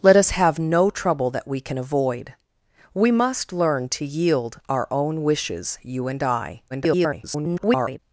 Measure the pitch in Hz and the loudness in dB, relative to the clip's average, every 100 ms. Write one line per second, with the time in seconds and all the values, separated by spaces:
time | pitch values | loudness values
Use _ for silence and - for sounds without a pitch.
0 | 190 196 190 185 175 156 160 165 196 - | 8 8 6 2 2 2 0 2 2 0
1 | 185 147 127 123 - 135 - 131 131 143 | -2 0 -2 -2 -6 -8 -6 -6 -2 0
2 | 131 123 - - _ _ _ _ _ 190 | 0 -4 -10 -20 _ _ _ _ _ 0
3 | 233 233 247 262 - 180 165 139 127 - | 2 4 0 -2 -8 -2 0 0 -2 -6
4 | 143 151 170 143 117 - - 135 - 139 | -6 -2 2 2 -2 -12 -4 -4 -2 -2
5 | 147 160 151 151 - 87 87 - 123 127 | -2 -2 0 0 -2 -8 -8 -12 -10 -6
6 | 127 135 135 120 87 - _ 131 160 175 | -6 -4 -2 -2 -4 -14 _ -4 0 2
7 | 165 - - 151 160 175 202 247 117 - | 0 -2 -8 -4 -4 -2 0 0 0 -6
8 | _ | _